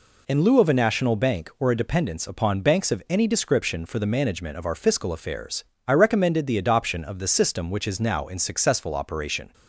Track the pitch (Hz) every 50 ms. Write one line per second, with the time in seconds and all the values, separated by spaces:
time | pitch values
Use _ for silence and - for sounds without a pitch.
0 | _ _ _ _ _ - 139 143 165 220 269 262 202 156 139 127 117 110 - -
1 | 131 123 113 104 127 131 113 85 78 - - _ 135 127 120 110 117 - 139 175
2 | 165 98 80 82 - - 95 - 113 104 98 98 92 143 156 190 - - - 95
3 | - - 170 202 226 208 233 - - - 143 113 - - - 82 82 - - 113
4 | 104 104 110 135 147 117 87 - 90 78 73 87 82 85 82 - - 226 208 -
5 | - 95 82 - - - 73 57 57 - - - - _ _ _ _ - 135 156
6 | 208 214 - 208 185 175 160 160 147 131 117 101 87 117 113 117 - - - 85
7 | 80 80 101 92 95 90 - - 202 - - 92 85 85 95 104 - 110 95 98
8 | 110 113 98 78 71 71 92 90 - - 90 - - 147 127 - - 87 73 71
9 | 71 - 80 78 76 76 - - 60 50 _ _ _